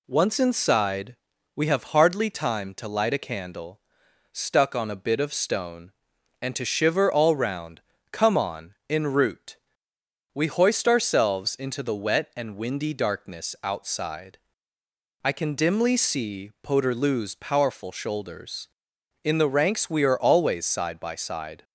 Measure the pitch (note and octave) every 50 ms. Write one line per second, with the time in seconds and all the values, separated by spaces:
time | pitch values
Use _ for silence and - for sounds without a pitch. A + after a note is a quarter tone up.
0 | _ - C3 D3 F3+ G#3+ - - C4 B3+ A#3+ - - - B2+ A2 G#2 G2 G2 G2
1 | G2 G#2+ B2 _ _ _ _ _ _ _ _ - D3+ D3+ D3+ B2 - - - D3+
2 | D#3 F3 F3+ G3+ A3 G#3+ - - D#3 C3 A2+ G#2+ G2 F#2+ F#2+ - - G#2+ G#2 G2+
3 | G#2+ A#2 B2+ C#3 - - A#2+ G2+ F#2 F2+ F2 F2 E2+ E2+ G2+ _ _ _ _ _
4 | _ _ _ _ _ _ _ - - - - D#3 C#3 - - B2 A2+ G#2+ G#2 F#2+
5 | _ A#2+ A2+ B2 C#3+ D3 - - - - A#2 G2 F2+ F2 E2+ E2+ E2+ F#2+ _ _
6 | _ _ _ _ _ _ _ _ B2 B2+ B2+ - B2 - - - D#3 D#3+ E3 F#3
7 | G3 G3 - D3 D#3 E3 D#3+ C#3 B2 G#2 F#2 F2 E2+ E2 E2 - _ _ _ _
8 | _ _ - - A3 A3+ G3+ D3+ A2 F2 E2 D#2 E2 F2 _ _ _ - D3+ D#3
9 | D#3 C#3+ C3+ C#3 C3+ A2 F2 _ _ - - _ _ _ _ _ _ _ _ _
10 | _ _ _ _ _ _ _ C#3 D#3 D#3 - - F3+ G3+ G#3 - - A#3 A#3+ A#3+
11 | A#3 - - C#3 A2+ G#2 G2 F#2+ F#2+ G2 - - C3+ C3+ C3 - B2 A#2+ G#2+ G2+
12 | G2 G#2+ A2 C#3+ D3+ _ _ B2 A#2 A2 G2+ G2 A2 A#2+ C3+ C#3+ D3 D3+ D3+ B2
13 | A#2+ G#2 G2+ - _ - F2+ E2 - - - _ - G2 G2+ - - - - -
14 | F#2+ E2 D#2 D#2 F#2 F#2+ - _ _ _ _ _ _ _ _ _ _ _ _ _
15 | _ _ _ _ - C#3 C#3+ - E3 D3+ D3 B2 D#3 E3 G3 A3 A#3 B3 B3+ A#3
16 | - - - C#3+ A#2 G#2 G2+ F#2+ G2 G#2 _ _ - - C#3+ C#3 C3 C3 B2 A#2
17 | C#3 C#3+ C#3 B2 G#2+ G2 - _ - - C#3+ C#3+ C#3+ C3 - - - F#2 - -
18 | - A2+ G#2+ G#2 G2 F2 E2 E2 - - - - - _ _ _ _ _ _ _
19 | _ _ _ _ _ D3+ D#3 D#3+ D#3 C#3 C3 C#3+ D3+ F#3 A3 - - - D#3+ D#3
20 | C#3+ C3+ C3 - - B2 D3+ F3 E3 C3 F#2 E2+ E2 - - G#2 F2 E2+ E2+ E2
21 | - E2 E2 - - - F2+ D#2+ D#2 D#2 D#2+ - _ _